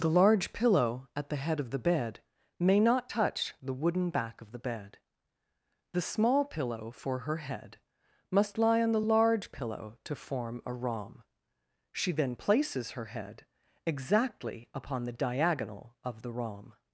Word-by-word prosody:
The 165 - +3
large 185 +4 +6
pillow 135 - +3
at 145 0 -4
the 150 - -1
head 155 +2 -1
of 135 -4 -3
the 135 - -1
bed 135 -6 0 0.3
may 190 +3 +6
not 235 +4 +4
touch 220 -2 0
the 130 0 -3
wooden 170 +6 +1
back 115 -5 -3
of 105 - -18
the 120 - -9
bed. 115 -5 -6 0.9
The 180 0 +1
small 250 - +3
pillow 120 - -4
for 130 +1 -4
her 155 +5 -2
head 140 -4 -8 0.5
must 205 +3 +3
lie 230 0 +5
on 225 - +3
the 220 -1 +3
large 225 0 +4
pillow 110 -2 -7
to 150 - -5
form 120 -3 -5
a 125 - -3
rhomb; 120 -4 -5 0.7
she 180 - 0
then 140 -6 0
places 205 - +1
her 115 - -4
head 110 -1 -10 0.4
exactly 165 - 0
upon 130 -2 -4
the 120 - -4
diagonal 125 -3 -1
of 120 -3 -7
the 120 -1 -6
rhomb. 110 -4 -7
135 Hz, 165 wpm, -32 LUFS, 120-195 Hz, 0.9 s, large